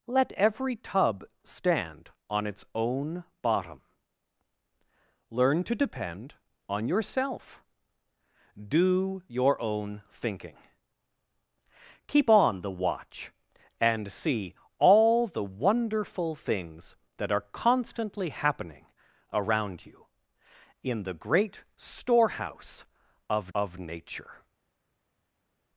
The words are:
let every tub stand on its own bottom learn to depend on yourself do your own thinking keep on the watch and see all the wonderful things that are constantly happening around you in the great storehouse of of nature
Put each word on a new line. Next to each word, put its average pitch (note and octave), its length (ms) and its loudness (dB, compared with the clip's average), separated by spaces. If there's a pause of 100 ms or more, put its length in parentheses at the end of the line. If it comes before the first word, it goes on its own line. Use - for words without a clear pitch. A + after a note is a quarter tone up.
let B3+ 260 2
every A#3 420 0
tub A#2+ 500 0 (180)
stand E2+ 640 -2 (180)
on G#2 200 0
its G2+ 260 -8
own C#3 500 -2 (200)
bottom F2+ 380 0 (1500)
learn C3+ 360 2
to A#3 100 -2
depend A#2 600 -6 (320)
on G#2 200 -2
yourself A3 760 -4 (960)
do F#3 680 0
your B2+ 340 2
own G#2+ 480 -4
thinking F#2 480 -6 (1500)
keep D4 220 4
on C#3+ 320 6
the G2 100 -4
watch - 640 -4 (480)
and A2 320 2
see G#2+ 420 -2 (240)
all A3 480 6
the A2+ 160 -4
wonderful F#3 920 -2
things F2 580 -4 (220)
that G2+ 160 -2
are G#2 160 0
constantly A3+ 800 -2
happening F2+ 560 -4 (480)
around G#2 520 0
you - 220 -20 (760)
in A#2 220 -2
the F2+ 100 -4
great D3+ 520 -2 (100)
storehouse - 1120 -2 (440)
of G2+ 240 -2
of G2 240 -2
nature - 680 -12 (1300)